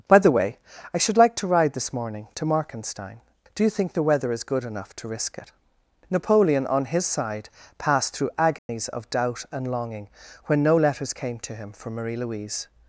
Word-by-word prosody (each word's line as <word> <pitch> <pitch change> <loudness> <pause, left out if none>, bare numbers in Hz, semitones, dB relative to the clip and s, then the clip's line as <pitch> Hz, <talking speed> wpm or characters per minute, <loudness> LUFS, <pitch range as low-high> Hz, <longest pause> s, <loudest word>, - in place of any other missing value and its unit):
By 195 0 +11
the 200 - +7
way, - - +1 0.3
I - - +1
should 220 -1 +2
like 230 0 +8
to 200 - -2
ride 165 -5 +4
this 130 0 -4
morning 110 -3 -7
to 155 - -4
Markenstein. 115 -9 -4 0.3
Do 210 - +1
you 220 - +6
think 200 -4 -3
the 165 - 0
weather 145 -5 +2
is 115 - -3
good 130 -2 -2
enough 105 -5 -10
to - - -10
risk 110 0 -4
it?" - - -15 0.6
Napoleon, 185 -7 +4
on 135 +1 +1
his 170 +6 0
side, 105 -8 -3 0.3
passed - - +1
through - - -1
agonies 130 -9 0
of 120 -3 -9
doubt 120 0 -1
and 130 -2 -5
longing 115 -4 -6 0.4
when 150 -2 +2
no 155 +2 +6
letters 145 -4 +2
came 120 -4 -7
to 115 - -9
him 105 -1 -13
from 115 0 -11
Marie 115 0 -5
Louise. 110 -4 -6
130 Hz, 200 wpm, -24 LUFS, 115-160 Hz, 0.6 s, By